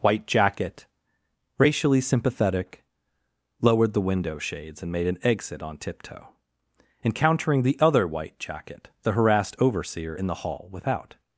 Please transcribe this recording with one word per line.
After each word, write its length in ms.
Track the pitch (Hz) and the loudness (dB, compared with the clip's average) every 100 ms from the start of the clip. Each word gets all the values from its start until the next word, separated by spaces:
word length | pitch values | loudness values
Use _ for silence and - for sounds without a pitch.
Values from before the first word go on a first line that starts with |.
White 260 | 107 107 - | 2 0 0
jacket, 600 | 117 101 - - - _ _ _ _ _ _ _ - | 4 4 2 -8 -8 _ _ _ _ _ _ _ 2
racially 440 | 143 151 143 135 | 2 4 2 2
sympathetic, 840 | 127 123 127 - 101 90 - - _ _ _ _ _ _ _ _ | 2 0 0 0 0 0 -6 -14 _ _ _ _ _ _ _ _
lowered 320 | 117 113 113 | 2 4 2
the 80 | 104 | 2
window 380 | 95 95 80 76 | 0 0 -2 -6
shades 420 | - 73 78 78 | -10 -10 -12 -10
and 100 | 85 | -6
made 160 | 87 87 | -2 -2
an 120 | 90 | 0
exit 400 | 120 113 - 78 | 0 0 -4 -10
on 160 | 78 78 | -10 -10
tiptoe, 520 | - - - - - _ _ _ _ _ _ _ | -12 -12 -16 -18 -20 _ _ _ _ _ _ _
encountering 580 | 117 - 160 165 - 139 | -4 2 2 2 2 2
the 160 | 127 - | 2 4
other 280 | 160 139 90 | 4 4 0
white 300 | 78 80 _ | -4 -8 _
jacket 500 | - 78 - - - _ | -10 -10 -12 -20 -20 _
the 100 | 113 | -4
harassed 420 | 110 110 104 98 - | 2 4 2 0 0
overseer 560 | 135 98 - - 80 | 0 0 -6 -8 -8
in 140 | 80 95 | -4 -4
the 80 | |
hall 340 | 82 90 - 90 | -4 -6 -8 -12
without. 460 | 95 - 110 - - _ | -8 -6 -6 -8 -20 _